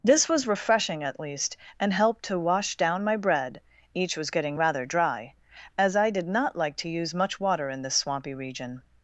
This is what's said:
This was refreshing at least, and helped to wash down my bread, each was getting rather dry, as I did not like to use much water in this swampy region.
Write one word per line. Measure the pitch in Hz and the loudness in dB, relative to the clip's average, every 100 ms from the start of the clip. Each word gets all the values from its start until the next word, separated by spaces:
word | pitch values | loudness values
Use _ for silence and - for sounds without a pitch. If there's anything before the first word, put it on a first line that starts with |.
This | 214 311 - | 8 6 6
was | 330 254 | 2 2
refreshing | 202 - 220 - 160 | -2 2 2 2 -4
at | 143 - | -6 -6
least, | 151 143 - - - - | -8 -4 -6 -6 -18 -4
and | 202 | 0
helped | 190 220 226 | 4 2 2
to | - 185 | -4 -2
wash | 170 185 202 | 2 2 0
down | - 165 180 | 0 0 2
my | 208 | 0
bread, | 214 190 151 131 - _ _ _ | 0 2 2 0 -8 _ _ _
each | 175 180 - | -4 -2 -2
was | 151 | -2
getting | 170 147 147 | 0 -2 2
rather | 165 139 127 | 2 2 -2
dry, | 165 165 117 120 _ _ - - - | 0 2 0 -8 _ _ -20 -10 0
as | 196 | 2
I | 202 220 | 4 2
did | 196 170 | 0 0
not | 214 285 170 | 0 0 -2
like | 151 143 | -4 -4
to | 170 | -6
use | 165 165 | -4 -4
much | 170 196 - | -2 -2 0
water | 190 170 139 | -2 0 -2
in | 135 | -6
this | 131 - | -2 -2
swampy | 143 139 139 | -2 -4 -6
region. | 135 131 127 123 127 _ _ | -8 -10 -8 -10 -10 _ _